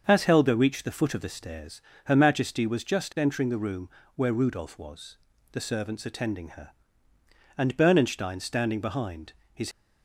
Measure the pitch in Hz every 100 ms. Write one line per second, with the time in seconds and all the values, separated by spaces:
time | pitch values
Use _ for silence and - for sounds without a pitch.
0 | - 202 - 160 135 113 139 - - -
1 | 151 101 92 - 87 80 76 - _ -
2 | - 139 151 143 127 - 113 117 - 196
3 | - - 143 139 127 117 104 92 90 -
4 | _ - 123 113 127 92 80 - 76 76
5 | - - _ _ _ 123 - 113 104 110
6 | - - 113 95 80 - 73 _ _ _
7 | _ _ _ _ _ - 131 - 175 180
8 | 120 - 95 95 - 123 117 107 107 135
9 | 107 80 78 _ _ - 113 - _ _